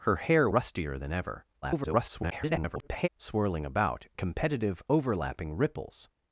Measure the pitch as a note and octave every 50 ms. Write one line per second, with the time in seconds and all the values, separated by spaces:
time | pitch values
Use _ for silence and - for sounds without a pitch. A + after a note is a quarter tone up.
0 | - A#2 G2 - - - E3 D#3+ C#3 G#2 F2+ A#2+ - - - - D#2+ C#2+ C2+ C2+
1 | C2+ C#2+ E2 F2+ F2 - - - _ _ _ _ - C3+ - C#3 C#3 D3+ - -
2 | - - - - - E2+ - - - D3+ D#3+ D#2+ D#2 E2+ - D3 - - - -
3 | - F3 _ _ - - - G#2+ G#2 G2+ F2 D#2+ D2+ C#2 C2 G2+ G#2+ D#2+ A#1+ -
4 | - - _ - F#2+ F2+ E2+ - - D#3 D3 A#2+ A2 G#2 F#2 - - - C#3 D#3+
5 | C3 B2+ G#2+ F2 D2 C2 - - E2 D#2 D#2 F2 C3+ D3+ - - - - - -
6 | - _ _ _ _ _